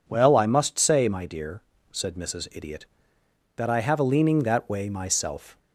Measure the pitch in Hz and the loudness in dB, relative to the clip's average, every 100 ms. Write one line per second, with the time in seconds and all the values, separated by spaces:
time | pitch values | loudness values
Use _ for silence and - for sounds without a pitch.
0 | _ 113 131 131 107 135 147 - - 151 | _ 4 6 6 4 2 0 -2 2 4
1 | 117 95 87 80 76 95 _ _ _ - | 2 -2 -8 -10 -10 -12 _ _ _ -8
2 | 95 87 85 87 - - 78 76 - _ | -8 -8 -10 -10 -12 -12 -12 -14 -16 _
3 | _ _ _ _ _ - 117 117 113 156 | _ _ _ _ _ -6 -2 0 0 0
4 | 131 143 160 156 113 117 - 101 101 95 | 2 2 2 2 2 0 -2 -8 -6 -8
5 | 92 - 80 73 - - _ | -4 -4 -4 -10 -14 -20 _